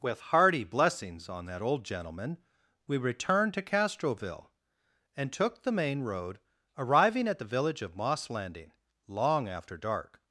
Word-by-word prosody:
With 120 -3 -3
hearty 165 -4 +6
blessings 85 -3 0
on 90 -2 -9
that 90 +1 -9
old 125 0 -1
gentleman 90 - -7 0.5
we 140 - 0
returned 185 - +2
to 195 - -2
Castroville, 205 +2 -1 0.7
and 140 -1 -4
took 215 - -1
the 255 - -1
main 145 - 0
road, 95 -4 -6 0.4
arriving 215 - +5
at 205 - -1
the - - -8
village 135 +7 -1
of 95 -4 -9
Moss 155 +8 -1
Landing 90 -8 -8 0.3
long 120 +5 +1
after 90 -2 -10
dark. - - -5
130 Hz, 150 wpm, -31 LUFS, -, 0.7 s, hearty